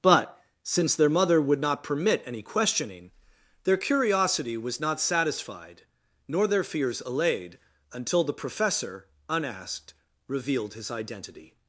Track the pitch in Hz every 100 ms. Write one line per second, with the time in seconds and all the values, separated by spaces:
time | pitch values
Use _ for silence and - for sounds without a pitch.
0 | 185 160 107 - _ _ - - 165 -
1 | 147 165 185 165 139 139 147 139 - 147
2 | 190 175 - 117 - 208 214 - 117 90
3 | 90 _ _ _ _ _ - 190 - 277
4 | 233 196 185 - 120 113 120 120 156 147
5 | - 170 160 - - 92 85 87 _ _
6 | _ _ - 160 208 196 - 160 131 113
7 | - 127 170 117 87 92 _ _ _ 127
8 | 120 175 151 - 131 - 214 - 104 95
9 | - _ - 160 143 95 90 - - _
10 | _ _ - 139 123 131 104 110 107 120
11 | 110 107 92 82 - _